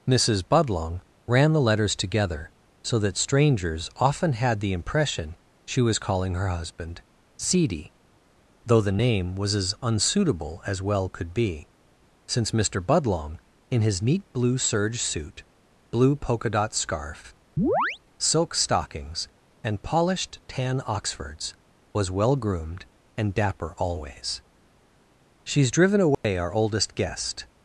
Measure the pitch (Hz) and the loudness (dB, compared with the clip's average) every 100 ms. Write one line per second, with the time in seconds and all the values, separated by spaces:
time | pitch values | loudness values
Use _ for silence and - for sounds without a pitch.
0 | - 127 - 101 - 151 147 87 80 90 | 4 4 4 2 4 2 4 -2 -4 -8
1 | - _ - 123 151 156 120 107 104 - | -12 _ 2 4 6 6 4 4 2 0
2 | 98 110 101 76 80 _ _ _ - 120 | -2 0 0 -2 -10 _ _ _ -2 0
3 | 101 92 - 139 151 117 90 80 - - | 0 -2 0 4 4 4 0 -4 -8 0
4 | 127 143 175 113 127 107 101 90 - 151 | 0 2 -2 0 0 0 -2 -2 -2 -2
5 | 147 - 80 82 _ _ - - 120 104 | 0 -2 -8 -12 _ _ -4 0 2 2
6 | - 92 92 90 95 87 82 - 85 85 | 0 0 0 -2 -2 -2 -6 -10 -12 -12
7 | _ _ _ - - 185 143 78 - _ | _ _ _ -8 0 2 2 -2 -10 _
8 | _ _ _ _ _ _ 117 117 104 98 | _ _ _ _ _ _ 4 4 4 2
9 | 123 104 90 95 101 104 95 - 120 110 | 2 2 -2 -4 -2 0 -2 -4 -2 0
10 | - 202 180 87 78 82 - 95 95 101 | 2 2 2 0 -6 -8 -6 -4 0 0
11 | 92 - 85 87 113 78 - _ _ _ | -2 -6 -6 -2 -2 -2 -14 _ _ _
12 | _ _ - 123 110 113 104 101 90 165 | _ _ -4 -2 0 0 0 -2 2 2
13 | 127 87 76 80 _ _ _ 123 110 92 | 2 -2 -4 -12 _ _ _ 2 2 2
14 | 110 190 - 127 123 127 - 110 107 120 | 0 0 -2 -2 0 0 0 0 0 -2
15 | - - 73 - - _ _ _ _ 117 | -4 -6 -10 -16 -20 _ _ _ _ 2
16 | 131 143 - 117 117 104 107 - - 82 | 4 4 -2 -2 0 0 0 -4 -4 -4
17 | 76 78 - - _ - 254 605 1077 - | -6 -14 -20 -20 _ -2 2 2 0 -6
18 | _ _ - 156 165 - - 101 78 - | _ _ 0 2 0 -2 0 0 -2 -10
19 | 71 80 - _ _ _ 113 107 - 160 | -10 -10 -10 _ _ _ -6 -4 0 2
20 | 170 185 - - - - 127 131 - 107 | 2 0 -6 -12 -12 -6 -2 -2 -2 -4
21 | - - 71 76 - - _ _ _ 107 | -4 -8 -12 -10 -12 -12 _ _ _ -2
22 | 92 92 110 143 110 87 80 90 - _ | -2 2 2 2 0 -4 -6 -10 -14 _
23 | _ - 107 104 101 - 80 - 92 85 | _ -4 -2 0 0 -2 -8 -4 -4 -4
24 | 71 - - - _ _ _ _ _ _ | -8 -10 -10 -10 _ _ _ _ _ _
25 | _ _ _ _ - 147 131 156 190 202 | _ _ _ _ -4 0 2 4 4 4
26 | 170 135 107 92 87 110 110 104 - - | 4 2 0 0 0 0 0 0 -2 -2
27 | 90 - - - - _ | -4 -4 -8 -8 -16 _